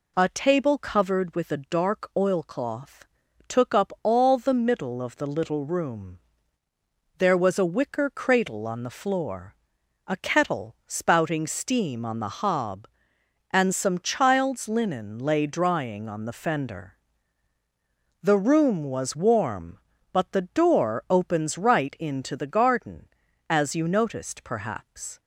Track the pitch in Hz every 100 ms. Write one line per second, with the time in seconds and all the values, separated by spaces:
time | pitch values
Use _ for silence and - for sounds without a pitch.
0 | _ - 185 - 277 277 285 294 - 208
1 | 190 190 180 170 160 143 135 170 185 214
2 | - 180 196 180 - - 117 113 139 -
3 | _ _ _ _ _ - 247 214 196 -
4 | 214 233 254 262 269 254 233 247 135 123
5 | 123 - 143 147 160 151 139 180 151 110
6 | 95 90 _ _ _ _ _ _ _ _
7 | _ _ 185 185 185 190 175 185 285 -
8 | 285 - - 247 208 107 110 117 120 -
9 | 196 190 139 92 95 _ _ _ _ _
10 | - 185 - - - 120 107 _ _ -
11 | - 170 160 160 156 - - 254 175 120
12 | 117 113 104 - 208 160 110 98 - _
13 | _ _ _ _ _ 190 190 185 202 175
14 | - - 262 262 269 262 - 220 220 127
15 | 104 110 135 151 151 160 180 170 123 104
16 | 110 107 110 - 175 151 127 92 95 _
17 | _ _ _ _ _ _ _ _ _ _
18 | _ _ 180 208 202 311 285 185 143 131
19 | 131 147 202 233 147 98 85 - _ _
20 | _ - 185 196 180 - 349 262 113 113
21 | _ 185 175 165 156 - 220 214 139 -
22 | 160 135 - 139 139 214 254 240 - 82
23 | - _ _ _ _ 160 147 165 165 196
24 | 226 80 - - - 117 95 82 _ -
25 | - -